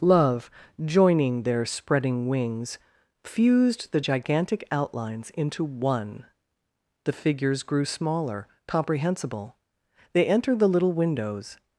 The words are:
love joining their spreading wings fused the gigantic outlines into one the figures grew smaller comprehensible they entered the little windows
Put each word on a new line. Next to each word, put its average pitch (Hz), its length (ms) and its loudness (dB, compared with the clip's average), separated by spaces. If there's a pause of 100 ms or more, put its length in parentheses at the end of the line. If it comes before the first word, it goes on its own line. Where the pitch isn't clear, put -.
love 156 460 4 (340)
joining 156 600 4
their 120 200 0
spreading 127 640 0
wings 120 520 -4 (440)
fused 247 680 2
the 156 100 2
gigantic 147 720 -2
outlines 113 600 -4
into 160 300 -4
one 127 640 -4 (800)
the 143 80 -2
figures 135 520 -2
grew 143 200 -2
smaller 156 640 -4 (180)
comprehensible 147 920 -4 (580)
they 175 120 4
entered 226 340 0
the 202 100 4
little 180 240 2
windows 117 680 -4 (180)